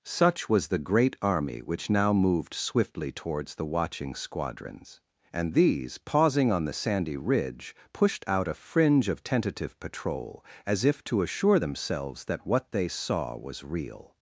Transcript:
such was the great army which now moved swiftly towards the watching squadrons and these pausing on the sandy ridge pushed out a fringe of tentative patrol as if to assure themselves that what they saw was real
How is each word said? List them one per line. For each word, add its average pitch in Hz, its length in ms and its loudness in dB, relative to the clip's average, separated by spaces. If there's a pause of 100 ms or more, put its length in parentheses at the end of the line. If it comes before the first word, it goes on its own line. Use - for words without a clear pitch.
such - 460 2
was 101 180 4
the 90 120 0
great 107 420 2
army 76 380 0
which 65 300 -6
now 104 240 4
moved 92 400 2
swiftly - 580 -2
towards 76 440 -6
the 80 100 -4
watching 76 500 -2
squadrons - 840 -8 (320)
and 85 220 -2
these 92 460 2
pausing 143 520 2
on 87 140 2
the 73 80 -2
sandy 87 440 -2
ridge 73 580 -2 (180)
pushed - 340 0
out 95 200 0
a 80 60 -2
fringe 147 560 4
of 82 140 -4
tentative 104 560 -2
patrol 67 640 -8 (220)
as 101 180 0
if 143 220 2
to 107 160 2
assure 190 380 2
themselves 71 680 -4
that 82 220 -6
what 120 240 0
they 95 160 0
saw 69 500 -4
was 67 260 -12
real 71 520 -8 (120)